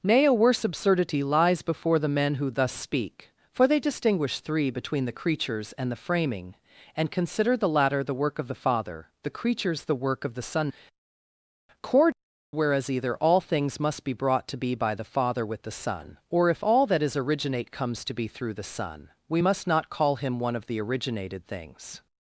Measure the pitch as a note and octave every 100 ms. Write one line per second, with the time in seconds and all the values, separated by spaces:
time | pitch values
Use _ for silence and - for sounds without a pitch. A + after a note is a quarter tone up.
0 | F#3 A#3+ D4 A#3 A#3 A#3+ G3+ - G3 F3+
1 | F3 C#3+ C#3 D3+ E3+ F3+ - D#3+ E3 D#3+
2 | D3 C#3+ C#3+ C#3 C#3 A#2+ B2+ - - C#3+
3 | G2+ - - _ _ - B3+ D4 D4 -
4 | A3+ F#3+ C#3 - - D#3 C#3 A#2+ - D3
5 | B2 - F3 D#3 - A2 G#2+ - B2+ A#2+
6 | - F3 D#3 G2+ F2+ - _ - - -
7 | D#3+ - F3 - G#3+ B3 F#3 D3+ C#3 C#3
8 | C3+ C3 D3 - B2+ B2+ C3+ A#2+ G2 D#2+
9 | - _ C#3+ - A#3+ A#3 F#3 D#3 - C3+
10 | C3+ C3 C3+ A#2+ - D#3+ D3+ - - _
11 | _ _ _ _ _ _ _ _ - B3+
12 | E4 - _ _ _ D3 D3+ C#3 C3+ C3
13 | B2 - D#3+ F#3 - D3+ C#3+ - D3+ -
14 | - B2 C3+ C3 - B2+ B2+ A#2+ A2+ G#2+
15 | G#2+ - B2 B2 G#2+ A2 - - - F2
16 | D#2 F2+ _ F3 F3 D#3+ G#3 A#3+ C4+ E3+
17 | D3 D3 B2+ D3+ D3 B2+ - - B2 A#2
18 | - B2 A2 - A#2 G#2 G2 - F#2 D#2
19 | D2+ _ _ E3 F3+ G3 - D#3+ - -
20 | D3 C#3 C#3 B2 A#2+ A#2+ G#2+ A2 G#2+ B2+
21 | C3+ A2 F#2+ F#2+ - F#2+ D#2 - - -
22 | _ _